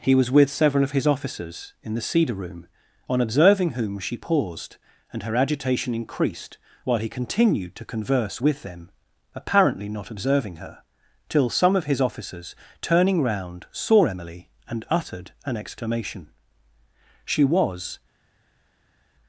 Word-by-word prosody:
He 135 - +4
was 130 -1 +3
with 145 0 +7
several 140 -1 +3
of 140 +1 -3
his 140 +1 +1
officers, 130 - -3
in 110 - -6
the 115 - -3
cedar 165 0 +1
room; 90 -3 -9 0.4
on 125 0 +1
observing 165 - +5
whom 110 -5 -4
she 100 +5 -4
paused; 115 - -3 0.3
and 115 -3 -7
her 115 +1 -3
agitation 130 -2 0
increased, 115 0 -4 0.3
while 120 -3 +1
he 110 0 -4
continued 125 - 0
to - - -12
converse 115 0 -2
with 145 +2 +1
them, 85 -3 -12 0.5
apparently 100 - +2
not 105 -1 -8
observing 110 -3 -1
her, - - -13 0.5
till 140 -5 +3
some 180 +9 +4
of 180 - -2
his 140 -2 0
officers, 90 -9 -4 0.3
turning 180 +1 +3
round, 95 -8 -4
saw 220 -3 +5
Emily, 90 - -5 0.2
and 115 -2 -6
uttered 125 - -3
an 130 -4 -3
exclamation. 110 -5 -6 1.0
She 145 - +3
was 115 - 0
120 Hz, 145 wpm, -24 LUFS, 100-145 Hz, 1.0 s, with